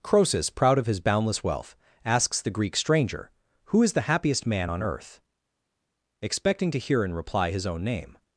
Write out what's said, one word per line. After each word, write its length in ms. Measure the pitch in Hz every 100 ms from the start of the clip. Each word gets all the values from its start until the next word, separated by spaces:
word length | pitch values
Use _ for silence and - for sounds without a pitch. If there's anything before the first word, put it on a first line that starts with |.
Croesus, 460 | - 208 180 87 -
proud 300 | - 131 135
of 80 | 117
his 120 | 98
boundless 440 | 107 104 110 104
wealth, 320 | 90 67 - - _ _
asks 380 | 113 120 - -
the 80 | 117
Greek 260 | 98 104
stranger 560 | - - 156 113 - - _ _ _
who 180 | - 214
is 100 | 233
the 160 | 156 127
happiest 400 | 165 151 123 117
man 240 | 104 90
on 140 | 85
earth? 400 | 107 67 - - _ _ _ _ _ _ _ _ _ _
expecting 500 | 107 - 196 196 180
to 80 | 143
hear 240 | - 131
in 80 | 95
reply 380 | 85 - 104 87
his 160 | 95 92
own 160 | 82
name. 340 | 104 104 - - _